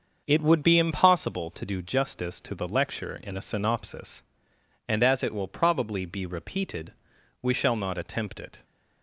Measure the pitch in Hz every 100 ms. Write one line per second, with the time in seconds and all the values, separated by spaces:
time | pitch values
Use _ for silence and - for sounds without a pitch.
0 | _ _ - 151 151 160 156 170 165 -
1 | 185 180 - 95 82 - 95 95 90 127
2 | 135 - 87 - - 90 90 113 139 -
3 | 90 87 - 95 - 104 104 117 - -
4 | - - _ _ _ _ _ _ - 110
5 | 123 131 123 104 95 - 170 156 107 101
6 | 92 98 92 87 - 190 190 85 82 _
7 | _ _ _ _ 123 123 135 117 95 90
8 | - - 107 - - - _ _ _ _